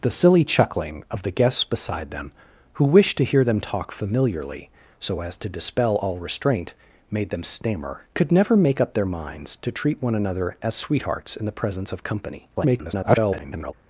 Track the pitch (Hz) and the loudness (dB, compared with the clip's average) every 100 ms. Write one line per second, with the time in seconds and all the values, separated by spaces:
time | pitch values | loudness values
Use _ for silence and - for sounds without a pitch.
0 | 120 - 180 180 147 - 113 - 78 78 | 4 6 6 6 4 2 2 0 -6 -10
1 | - 95 101 90 123 - - 113 - 82 | -10 -6 -4 2 2 2 -2 -2 -2 -4
2 | 73 71 69 _ - _ _ - 139 180 | -8 -10 -12 _ -20 _ _ 0 6 6
3 | 196 - 135 139 120 107 - 95 - - | 6 0 2 4 4 0 -2 -6 -6 -8
4 | 101 120 131 82 71 69 - _ _ _ | -4 0 0 -2 -8 -12 -14 _ _ _
5 | - 87 85 - 101 85 - - 117 104 | -4 -2 -4 -6 -6 0 0 2 0 0
6 | 98 90 85 - 143 110 82 - _ _ | -2 -6 -4 -2 0 0 -4 -16 _ _
7 | _ 107 101 87 85 - 113 95 69 - | _ -6 -4 -2 -2 0 -2 -4 -8 -12
8 | _ - 151 175 208 220 156 135 120 110 | _ -4 2 4 4 4 4 2 0 0
9 | 95 87 76 73 73 - - - 151 151 | -2 -4 -8 -8 -8 -6 -6 -4 -4 -2
10 | 123 110 101 92 87 - 110 - - 147 | -2 0 -2 -2 -4 -4 -2 -2 0 -2
11 | - - - - 104 - 107 92 98 95 | -2 -6 -4 -4 -4 -4 -6 -4 -6 -6
12 | - - 69 69 _ - 131 123 85 98 | -6 -6 -6 -12 _ 0 2 2 -2 -4
13 | 92 107 107 87 69 85 69 - | 2 2 4 -2 -6 -8 -8 -10